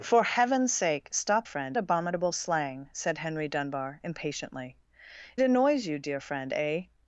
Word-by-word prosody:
"For 235 -1 +6
Heaven's 250 +2 +3
sake, 150 -6 +1
stop 220 +2 +2
friend 135 -7 -6
abominable 175 -3 +1
slang!" 140 -6 -2
said 165 -4 -2
Henry 155 -1 -4
Dunbar, 140 -1 -4
impatiently. 130 -5 -7 0.7
"Annoys 260 +1 +5
you, 150 -2 -3
dear 140 -1 -5
friend, 135 -1 -6
eh? 150 +3 0
155 Hz, 135 wpm, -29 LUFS, 140-205 Hz, 0.7 s, For